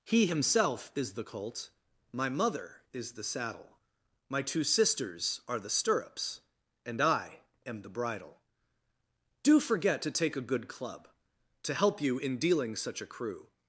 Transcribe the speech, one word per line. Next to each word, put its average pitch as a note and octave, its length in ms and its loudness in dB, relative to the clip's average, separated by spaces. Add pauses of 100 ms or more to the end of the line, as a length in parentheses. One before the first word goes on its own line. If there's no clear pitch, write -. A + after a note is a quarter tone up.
He A3+ 220 6
himself E3 680 2
is A#2+ 180 -4
the A2 100 -6
colt, G#2+ 480 -8 (420)
my C3 180 -2
mother C#3 520 -2 (120)
is A#2+ 180 -6
the G#2 120 -10
saddle, A2 540 -6 (500)
my C#3 140 -2
two D3+ 220 0
sisters A#2+ 840 0
are B2 120 -2
the G2+ 100 -8
stirrups, - 720 -2 (440)
and A#2+ 160 -2
I A#2+ 400 0 (240)
am A2 160 -6
the G2 80 -14
bridle. G2+ 480 -6 (1040)
Do D4+ 160 8
forget E3+ 420 2
to D#3 100 -4
take D#3+ 240 0
a C3+ 60 -2
good B2 260 -2
club, F#2+ 400 -10 (560)
to D3 100 -2
help F#3 280 2
you B2+ 160 2
in C3 200 -2
dealing C3+ 380 2
such - 260 -6
a G2 40 -6
crew. - 440 -8 (180)